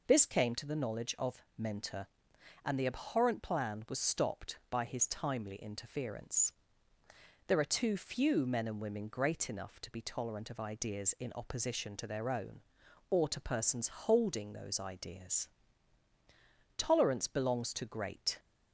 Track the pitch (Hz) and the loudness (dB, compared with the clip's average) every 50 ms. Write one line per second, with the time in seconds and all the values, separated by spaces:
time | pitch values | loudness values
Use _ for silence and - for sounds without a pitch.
0 | _ - 269 311 - - - - 127 120 120 - - 143 151 156 139 113 110 113 | _ 8 8 8 8 6 4 4 4 4 2 -4 -4 -2 0 0 0 0 0 -2
1 | 120 - - - 135 127 - - - _ _ - 113 110 104 104 - - - 98 | -4 -4 -2 -2 -2 -2 -2 -6 -20 _ _ -4 -4 -2 -2 -4 -6 -6 -6 -6
2 | 98 _ _ _ _ _ - _ - - - - - 139 139 135 131 127 131 - | -8 _ _ _ _ _ -20 _ -20 -20 -20 -8 -4 -2 0 2 0 0 -2 -4
3 | - - - 226 240 247 214 - - - 185 151 127 110 104 107 113 - - - | -10 -2 2 4 4 4 2 0 -2 -2 0 0 0 0 -2 -6 -6 -6 -6 -2
4 | - - - - 147 113 - _ - - - - _ _ - 123 117 117 - 123 | -2 -2 2 2 0 0 0 _ -10 -14 -14 -14 _ _ -2 -2 -2 -2 0 0
5 | - - - - - 147 135 120 107 98 98 - - 107 104 - - - - 147 | 0 0 0 -4 -2 -2 0 -2 -2 -6 -8 -8 -10 -10 -10 -10 -12 -6 -6 -4
6 | 131 113 104 - - - - - - - - _ _ _ _ _ _ _ _ _ | -4 -4 -6 -8 -8 0 4 6 6 4 4 _ _ _ _ _ _ _ _ _
7 | _ - - - - - _ _ _ - 185 156 151 - - - - 226 208 180 | _ -20 -20 -20 -20 -20 _ _ _ 2 4 4 4 2 0 0 2 0 0 -2
8 | - - - - 269 311 285 170 131 123 127 117 113 113 110 104 110 107 104 104 | -4 -6 -2 2 2 4 4 4 2 2 2 0 0 0 -2 -2 -4 -4 -4 -4
9 | 104 107 - 127 131 147 165 - - - 113 98 95 101 - - - - - 117 | -6 -6 -2 0 0 0 2 0 -4 -4 -4 -6 -8 -8 -10 -14 -14 -10 -10 -8
10 | - - - 135 120 117 110 104 110 - 117 - 113 104 107 110 - 113 101 101 | -8 -6 -4 -4 -4 -2 -4 -6 -6 -8 -6 -6 -6 -6 -4 -4 -4 -2 -2 -2
11 | 101 95 - _ 120 120 - 113 120 - - 123 - 127 117 - - 107 101 - | -2 -2 -4 _ -8 -6 -6 -8 -8 -6 -6 -4 -2 -2 -4 -4 -6 -6 -8 -8
12 | - 107 107 107 110 127 131 113 98 110 107 110 - _ _ _ - - - - | -6 -6 -4 -2 -2 -2 -2 -2 -4 -6 -12 -16 -20 _ _ _ -20 -20 -20 -20
13 | _ _ 196 180 156 143 - - - - 139 110 - - - 120 - - - - | _ _ 4 4 4 2 0 -6 -4 -2 -2 0 0 0 0 0 -4 -4 -6 -4
14 | - - 220 240 233 196 143 113 104 104 104 107 101 101 92 - 98 95 95 92 | 4 4 6 6 6 2 -2 -2 -6 -6 -10 -10 -8 -6 -6 -4 -4 -6 -8 -8
15 | - 92 87 95 92 92 - - - - _ _ _ _ _ _ _ _ _ _ | -10 -10 -10 -12 -6 -2 -2 -2 -2 -4 _ _ _ _ _ _ _ _ _ _
16 | _ _ _ _ _ - _ - - _ _ _ _ _ _ - - - 320 330 | _ _ _ _ _ -20 _ -20 -20 _ _ _ _ _ _ -6 2 4 6 6
17 | 254 147 131 117 - - _ 139 131 127 123 120 117 - - - 127 107 - 110 | 6 6 4 0 -2 -2 _ 0 2 2 2 2 0 -4 -4 -6 -8 -6 -4 -6
18 | 104 95 90 - _ - - - _ _ _ _ _ _ | -6 -6 -6 -4 _ -4 -4 -4 _ _ _ _ _ _